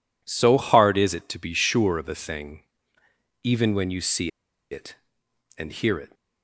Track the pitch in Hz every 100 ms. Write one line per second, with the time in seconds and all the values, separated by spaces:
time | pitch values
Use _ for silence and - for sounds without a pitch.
0 | _ _ - - 120 135 - 120 104 98
1 | 98 87 - 85 85 82 - 120 101 85
2 | 78 78 - 76 73 78 _ _ _ _
3 | _ _ _ _ 120 120 113 101 92 92
4 | - - 85 _ _ _ _ - - -
5 | _ _ _ _ _ - 78 - 117 85
6 | - _ _ _